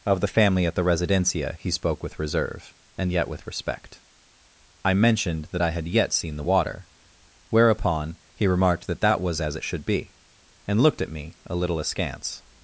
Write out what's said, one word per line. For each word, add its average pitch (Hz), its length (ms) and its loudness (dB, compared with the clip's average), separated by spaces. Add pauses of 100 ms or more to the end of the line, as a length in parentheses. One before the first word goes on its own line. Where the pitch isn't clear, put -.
Of 98 140 2
the 101 80 0
family 95 380 4
at 82 100 0
the 92 80 0
residencia 87 760 0
he 98 100 -4
spoke 82 320 -2
with - 180 -8
reserve, 78 540 -4 (240)
and 92 140 -2
yet 87 160 0
with 76 180 -10
respect. - 560 -10 (840)
I 95 100 2
mentioned 95 580 2
that 85 120 -2
I 85 100 2
had 82 180 -4
yet 101 240 0
seen 78 240 -4
the 76 80 -6
water, 87 460 0 (640)
whereupon 90 680 2 (180)
he 104 120 2
remarked 90 400 2
that 82 140 -4
that 107 200 2
was 85 180 -2
as 76 160 -2
it - 80 -8
should 76 220 -6
be, 101 280 -2 (540)
and 104 140 2
looked 151 200 4
at 90 100 -4
me 78 240 -10 (120)
a 90 80 -6
little 87 240 0
askance. - 640 -6 (200)